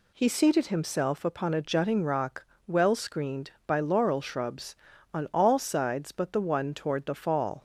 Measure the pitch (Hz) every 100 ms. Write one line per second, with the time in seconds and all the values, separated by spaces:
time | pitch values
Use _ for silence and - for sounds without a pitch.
0 | _ - 247 - 311 320 - 175 156 -
1 | 135 147 170 - 175 160 151 165 185 220
2 | 151 139 131 - _ _ - 170 185 226
3 | - 165 139 135 135 _ - 151 151 196
4 | 226 139 - 135 120 135 - - - -
5 | _ 160 151 170 208 262 - 160 127 131
6 | 147 - 180 214 185 143 139 147 151 139
7 | 139 143 170 156 113 -